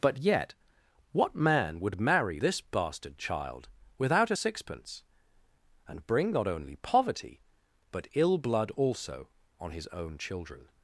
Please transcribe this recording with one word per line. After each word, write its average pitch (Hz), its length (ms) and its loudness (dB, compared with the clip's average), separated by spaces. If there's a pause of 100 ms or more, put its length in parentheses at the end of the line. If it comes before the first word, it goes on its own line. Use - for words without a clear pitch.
But 135 160 4
yet, 139 380 2 (560)
what 254 240 2
man 131 440 2
would 92 220 -2
marry 117 380 2
this 165 240 0
bastard 80 560 -4
child, 67 500 -6 (320)
without 165 320 2
a 156 60 2
sixpence, - 720 -6 (840)
and - 200 -12
bring 165 260 2
not 104 160 2
only 73 280 -6
poverty, - 640 0 (520)
but - 220 -6
ill 175 220 4
blood 117 360 0
also 107 560 -2 (320)
on 85 100 -8
his 80 180 -8
own 82 300 -8
children? 73 480 -10 (160)